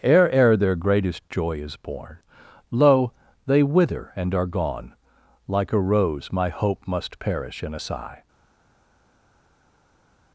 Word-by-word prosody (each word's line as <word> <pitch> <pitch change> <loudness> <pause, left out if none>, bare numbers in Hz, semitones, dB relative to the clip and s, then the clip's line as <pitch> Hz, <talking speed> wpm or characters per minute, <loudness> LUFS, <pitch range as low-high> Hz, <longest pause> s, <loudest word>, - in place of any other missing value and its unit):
Ere 180 -2 +6
ere 120 -4 +6
their 95 -2 +2
greatest 95 0 -1
joy 80 -2 -3
is 75 0 -10
born, - - -12 0.5
Lo! 130 -1 +5 0.3
they 140 +2 +4
wither 160 +5 +1
and 90 -1 -4
are 90 -1 0
gone; 90 - -5 0.5
Like 100 +1 -2
a 105 - +3
rose 95 -7 0
my 90 -1 -1
hope 100 +2 -3
must 90 -1 -5
perish - - -5
In 75 - -7
a 75 - -8
sigh. - - -9
100 Hz, 135 wpm, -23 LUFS, 90-125 Hz, 0.5 s, Ere